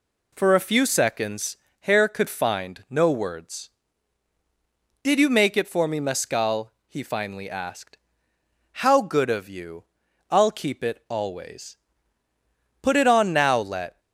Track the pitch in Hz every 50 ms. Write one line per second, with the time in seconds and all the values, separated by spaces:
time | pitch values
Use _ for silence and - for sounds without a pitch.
0 | _ _ _ _ _ _ _ - 196 190 190 185 185 - 208 240 269 - - -
1 | 127 110 - - 113 104 104 104 - - - _ _ _ _ _ _ - 202 208
2 | 214 208 - - 202 - - - 135 117 107 95 92 92 92 - - _ 127 147
3 | 170 170 143 113 104 90 85 82 82 _ - - - _ _ _ _ _ _ _
4 | _ _ _ _ _ _ _ _ _ _ _ _ _ _ _ _ _ _ _ _
5 | _ 269 294 269 294 294 254 220 208 196 202 208 185 - - 175 165 156 156 151
6 | 143 139 131 - - _ 135 117 113 110 110 110 110 _ _ _ _ _ _ 151
7 | 123 - 123 110 104 101 98 98 98 98 98 95 90 90 - - - _ - _
8 | _ _ _ _ _ _ _ _ _ _ _ _ _ _ _ - 233 262 277 277
9 | 220 170 - 147 135 123 113 104 92 95 98 90 87 85 82 85 _ _ _ _
10 | _ _ _ _ _ _ 160 190 214 214 214 - - 147 123 _ 123 117 110 _
11 | _ _ 117 110 104 98 90 87 82 78 - - - - - _ _ _ _ _
12 | _ _ _ _ _ _ _ _ _ _ _ _ _ _ _ _ - 262 269 285
13 | 277 247 233 226 214 190 165 147 143 139 131 117 104 98 98 92 90 87 _ _
14 | _ _